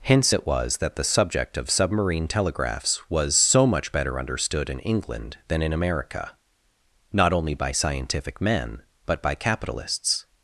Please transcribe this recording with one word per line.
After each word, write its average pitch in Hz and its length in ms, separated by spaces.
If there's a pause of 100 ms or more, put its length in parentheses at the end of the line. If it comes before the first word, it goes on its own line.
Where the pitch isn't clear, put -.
Hence 131 320
it 101 140
was 62 320
that - 180
the 71 80
subject - 540
of 69 120
submarine 92 560
telegraphs 73 840
was 76 260
so - 300
much 90 260
better 67 260
understood 67 520
in 65 100
England 62 580 (100)
than 80 140
in 78 120
America, 85 580 (800)
not 90 220
only 80 200
by 67 180
scientific 69 680
men, 73 420 (240)
but 85 160
by 71 120
capitalists. - 920 (180)